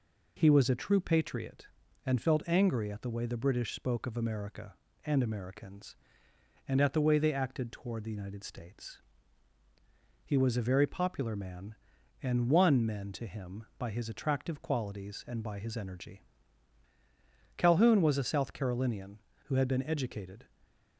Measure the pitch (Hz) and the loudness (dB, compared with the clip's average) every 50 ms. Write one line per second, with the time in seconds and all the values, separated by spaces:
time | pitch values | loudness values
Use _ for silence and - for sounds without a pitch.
0 | _ _ _ _ _ _ _ - - 151 147 143 127 120 127 - - - 202 196 | _ _ _ _ _ _ _ 4 6 6 8 6 6 4 0 -2 0 2 2 2
1 | - - 165 160 156 - - 113 98 90 - - - - _ _ _ _ _ _ | 2 2 0 0 0 -2 -6 -6 -8 -8 -12 -18 -20 -20 _ _ _ _ _ _
2 | _ 131 131 120 - 165 156 156 151 - 165 185 202 190 143 117 107 104 101 104 | _ 0 0 2 4 2 2 2 2 0 2 4 4 2 2 0 -2 -4 -6 -6
3 | - 123 113 117 120 117 120 117 123 139 123 123 120 - - - _ 127 123 117 | -6 -4 -4 -2 -2 -4 -4 0 0 0 0 0 -2 -4 -6 -4 _ -2 -2 -2
4 | - 123 110 120 117 113 110 104 101 104 _ - 98 98 92 _ _ _ _ _ | -4 -4 -4 -2 -2 -2 -2 -4 -6 -8 _ -12 -14 -14 -16 _ _ _ _ _
5 | _ 151 151 139 127 113 110 101 92 92 95 - 104 95 98 101 - - - _ | _ 0 2 2 2 0 -2 -4 -6 -8 -12 -14 -16 -14 -16 -16 -18 -18 -20 _
6 | _ _ _ _ _ _ _ _ _ _ _ _ _ - 135 135 143 135 - 160 | _ _ _ _ _ _ _ _ _ _ _ _ _ -2 2 2 2 2 2 2
7 | 147 156 151 151 147 156 135 135 135 127 - - 127 117 - - - 123 117 113 | 4 4 4 4 2 0 0 0 -4 -4 -4 -6 -6 -6 -8 -10 -8 -6 -6 -6
8 | 107 113 107 104 98 98 98 98 - - - - 85 87 - - - - - - | -6 -6 -6 -6 -6 -6 -8 -10 -12 -12 -14 -14 -16 -16 -18 -18 -18 -18 -18 -20
9 | _ _ _ _ _ _ _ _ _ _ _ _ _ _ _ _ _ _ _ _ | _ _ _ _ _ _ _ _ _ _ _ _ _ _ _ _ _ _ _ _
10 | _ _ _ _ _ - 143 135 131 127 113 123 110 117 131 139 143 139 - - | _ _ _ _ _ 0 2 2 4 2 2 0 0 2 4 4 4 2 2 -4
11 | 180 185 180 - 127 113 107 101 98 92 90 90 95 107 107 _ _ _ _ _ | -4 -2 -2 -4 -4 -2 -4 -4 -6 -6 -8 -8 -10 -12 -12 _ _ _ _ _
12 | _ _ _ _ - 131 123 123 120 120 143 170 190 175 143 123 117 110 107 101 | _ _ _ _ -2 0 0 2 2 4 6 6 6 6 6 4 4 0 -2 -4
13 | 101 101 98 - 120 101 87 107 92 87 92 107 110 _ _ _ 127 113 101 120 | -6 -8 -8 -8 -8 -8 -8 -8 -10 -8 -10 -12 -12 _ _ _ -6 -4 -4 -4
14 | 113 110 107 - - 156 147 139 - - 156 - - - 139 120 110 101 98 101 | -4 -6 -8 -6 -2 -2 -4 -2 -4 -8 -8 -8 -4 -2 -2 -2 -2 -4 -6 -8
15 | 98 101 101 - - - 123 117 107 113 104 101 101 117 107 113 101 95 92 85 | -10 -10 -10 -12 -10 -6 -6 -4 -4 -4 -6 -6 -6 -6 -6 -6 -6 -6 -8 -10
16 | - 98 95 - _ _ _ _ _ _ _ _ _ _ _ _ _ _ _ _ | -12 -14 -16 -18 _ _ _ _ _ _ _ _ _ _ _ _ _ _ _ _
17 | _ _ _ _ _ _ _ _ _ _ _ - - 175 170 165 220 240 226 202 | _ _ _ _ _ _ _ _ _ _ _ 2 4 6 6 8 6 6 6 6
18 | 170 156 139 139 123 - - 147 139 - - - 135 127 123 120 131 127 113 98 | 4 4 2 2 -2 0 0 -2 -2 -2 -4 -4 -2 -2 0 0 0 0 -2 -4
19 | 95 98 101 104 _ _ _ _ _ - 135 131 131 123 131 127 127 147 160 151 | -6 -10 -16 -18 _ _ _ _ _ -2 0 2 2 2 2 0 0 -2 -2 -2
20 | 135 - - 107 95 87 95 113 - _ _ _ _ _ _ _ _ _ _ | -2 -4 -6 -8 -10 -10 -12 -16 -18 _ _ _ _ _ _ _ _ _ _